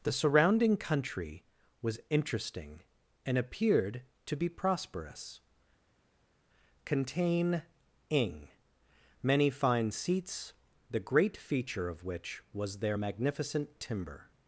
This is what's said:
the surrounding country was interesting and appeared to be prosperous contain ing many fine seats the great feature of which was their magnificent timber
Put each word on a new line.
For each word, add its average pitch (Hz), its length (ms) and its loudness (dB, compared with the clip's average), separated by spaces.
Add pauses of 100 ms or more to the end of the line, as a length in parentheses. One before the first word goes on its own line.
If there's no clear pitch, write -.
the 147 80 0
surrounding 196 640 4
country 92 640 -2 (380)
was 113 180 -2 (100)
interesting 92 720 -4 (440)
and 127 120 0
appeared 123 640 2 (240)
to - 100 -2
be 165 140 -2
prosperous - 920 -6 (1400)
contain 170 800 0 (480)
ing 90 380 0 (760)
many 143 280 4
fine 120 400 2
seats - 640 -4 (380)
the 110 100 0
great 175 360 2
feature 113 520 -2
of 82 160 -8
which - 380 -6 (100)
was 101 260 -6
their 104 200 0
magnificent 123 840 -2
timber 87 520 -8 (160)